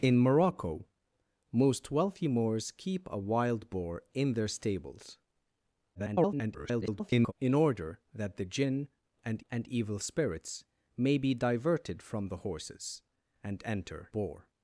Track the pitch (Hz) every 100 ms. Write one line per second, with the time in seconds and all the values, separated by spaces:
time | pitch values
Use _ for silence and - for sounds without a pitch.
0 | 131 123 123 143 180 185 87 78 - _
1 | _ _ _ _ _ 117 135 123 - 139
2 | 196 - 160 117 113 110 - - 190 185
3 | - 104 98 117 120 117 - 95 87 85
4 | _ 131 139 113 107 - 113 95 71 -
5 | - - _ _ _ _ _ _ _ -
6 | 101 104 196 147 110 - - 120 110 104
7 | 107 120 117 - 127 139 156 110 80 -
8 | _ 107 104 - 92 127 135 135 143 _
9 | _ _ 117 110 - 120 - 123 107 101
10 | - - 135 82 - - _ _ _ -
11 | 131 143 135 123 123 120 147 165 - 85
12 | - 110 98 90 104 80 - - - -
13 | _ _ _ _ 101 98 - 104 87 78
14 | - 107 92 87 _ _